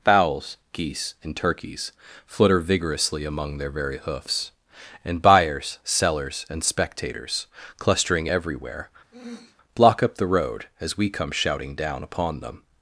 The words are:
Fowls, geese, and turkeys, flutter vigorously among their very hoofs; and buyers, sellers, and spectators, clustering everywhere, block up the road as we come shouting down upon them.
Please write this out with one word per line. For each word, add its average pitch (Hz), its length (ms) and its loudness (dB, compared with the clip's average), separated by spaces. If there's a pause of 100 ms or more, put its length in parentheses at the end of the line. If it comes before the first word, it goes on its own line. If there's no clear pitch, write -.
Fowls, 87 540 4 (160)
geese, - 400 -6 (100)
and 78 120 -8
turkeys, - 560 -4 (340)
flutter 95 340 4
vigorously 80 640 -2
among 73 360 -6
their 71 100 -6
very 69 300 -6
hoofs; - 520 -6 (540)
and 87 160 -4
buyers, 87 640 6
sellers, 76 640 -2
and 80 160 -6
spectators, - 840 -4 (320)
clustering 85 500 2
everywhere, 73 600 -4 (840)
block - 300 6
up - 160 -2
the 98 80 0
road 71 380 0 (140)
as 82 180 -6
we 104 120 0
come 78 220 -4
shouting 69 420 -2
down 73 300 -4
upon 80 360 -4
them. 60 220 -14 (220)